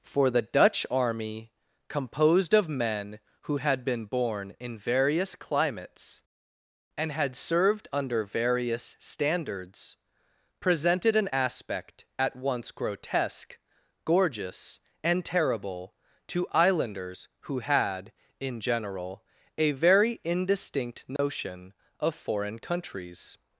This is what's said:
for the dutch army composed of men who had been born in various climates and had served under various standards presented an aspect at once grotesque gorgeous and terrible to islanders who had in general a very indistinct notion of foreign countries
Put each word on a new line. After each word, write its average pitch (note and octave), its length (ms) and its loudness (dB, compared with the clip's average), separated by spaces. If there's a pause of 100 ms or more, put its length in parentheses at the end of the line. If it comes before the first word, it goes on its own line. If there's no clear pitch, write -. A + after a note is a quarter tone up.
for C#3 280 2
the A#2+ 120 4
dutch C#3 500 4
army A2+ 600 -2 (360)
composed D#3 640 4
of G#3 140 6
men G#2+ 520 -2 (220)
who D3 160 -2
had C3 280 0
been A#2+ 200 -2
born G#2 540 -2
in A#2+ 180 -8
various C#3 580 0
climates - 880 -4 (720)
and D#3 140 -4
had C#3 240 -2
served F#3+ 580 2
under B2 320 0
various A#2+ 760 0
standards A2 1000 -2 (600)
presented F3+ 560 2
an G#3 160 2
aspect B2 760 -4 (120)
at C3 180 0
once B2+ 360 -2
grotesque - 880 -2 (460)
gorgeous C#3 760 0 (240)
and F3 200 0
terrible G2+ 720 -2 (340)
to F3 240 -2
islanders A#2+ 760 0 (140)
who C3+ 180 -4
had G#2+ 520 0 (280)
in B2+ 200 -6
general G2+ 640 -2 (340)
a D#3 140 2
very F#3+ 520 4
indistinct F3 840 0
notion G2 680 -4 (260)
of D#3 160 0
foreign G#2 440 -4
countries F#2 800 -6 (220)